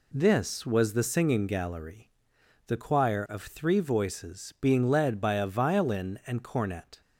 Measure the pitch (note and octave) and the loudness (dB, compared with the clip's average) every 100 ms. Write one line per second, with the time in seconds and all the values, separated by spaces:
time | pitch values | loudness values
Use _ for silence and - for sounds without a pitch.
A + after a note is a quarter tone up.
0 | _ C#3 F#3 E3+ F2+ - B2+ A2+ A2 A2+ | _ 2 4 4 0 -8 0 2 2 2
1 | A#2 E3+ E3 A#2 G2 G2 F2 E2+ D#2 G#2+ | 0 2 2 2 0 -2 -4 -6 -12 -16
2 | - _ _ _ _ _ - A#2+ - C#3+ | -20 _ _ _ _ _ -6 -6 0 2
3 | B2+ G#2 G#2 G#2+ - - D#3 G3+ D3+ A2+ | 2 0 -4 -10 -12 -6 0 0 2 0
4 | G2 - F2 F2+ - - C3+ C3 B2 D3 | 0 -4 -12 -14 -16 -2 2 4 4 2
5 | D3 G#2+ G#2+ G#2 G2 G#2 C3+ G3+ D#3 G2 | 2 0 0 0 -2 0 0 2 0 -2
6 | F#2 G2+ - B2 - B2+ G2+ F2 - - | -4 -8 -6 -8 -4 -4 -4 -6 -12 -20
7 | _ | _